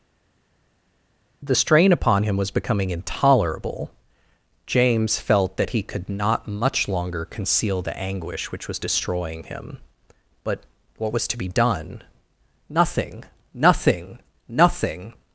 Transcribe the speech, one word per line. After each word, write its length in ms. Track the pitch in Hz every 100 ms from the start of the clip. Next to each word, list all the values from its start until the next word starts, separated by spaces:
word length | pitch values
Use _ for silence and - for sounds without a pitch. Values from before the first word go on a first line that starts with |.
| _ _ _ _ _ _ _ _ _ _ _ _ _ _
The 120 | 139
strain 380 | 156 - 156 196
upon 320 | 175 - 101
him 140 | 107 98
was 140 | 98
becoming 400 | 98 - 104 95
intolerable. 1000 | 85 - - 139 127 85 80 - - 147 _ _ _ _ _ _ _ -
James 500 | 127 123 113 110 -
felt 400 | - 104 92 -
that 140 | 98
he 100 | 110
could 260 | - 101 90
not 400 | 101 104 113 -
much 400 | 104 123 - -
longer 380 | 92 90 85
conceal 560 | 80 - 87 - 104 95
the 160 | 87 -
anguish 540 | 95 98 85 98 -
which 160 | 92 -
was 120 | 92
destroying 680 | 87 - - 90 82 82
him. 340 | - 82 82 - - _ _ _ _ _
But 200 | 110 101 _ _ _ _
what 160 | 110
was 140 | 117 -
to 80 | 120
be 120 | 92
done? 540 | 117 120 87 80 101 - _ _ _ _ _ _
Nothing! 560 | 151 175 - 87 107 - _ _
Nothing! 680 | 120 156 - - 90 85 113 _ _ -
Nothing! 680 | 120 170 - 95 80 101 - _